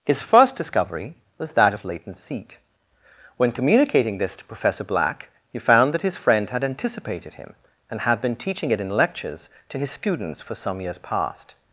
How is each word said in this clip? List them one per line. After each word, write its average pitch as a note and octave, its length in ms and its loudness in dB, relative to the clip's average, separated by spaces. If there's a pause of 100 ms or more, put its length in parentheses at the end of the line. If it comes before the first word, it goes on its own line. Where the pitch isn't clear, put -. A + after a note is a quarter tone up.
His - 180 0
first B3+ 340 6
discovery F#2+ 600 -4 (220)
was D#3+ 140 -8
that G#2 220 4
of G2+ 140 -10
latent F2+ 320 -8
seat. - 420 -12 (760)
When A#2+ 140 2
communicating C3+ 680 2
this F#2 200 -2
to - 80 -20
Professor - 380 -2
Black F2+ 460 -2 (220)
he A#2+ 80 -8
found B2 340 6
that E3 100 -4
his F#3 140 -2
friend G#2+ 320 2
had B2 140 -4
anticipated C3 720 -6
him, - 180 -16 (360)
and G#2+ 120 -8
had A#2 200 0
been A#2+ 140 -2
teaching F3 360 -4
it G#2 80 2
in F#2+ 100 -6
lectures G2 600 -4 (200)
to C3+ 100 -8
his C#3 120 -4
students A2+ 500 -6
for - 140 -10
some F#2+ 260 -6
years F2+ 180 -8
past. - 560 -6 (180)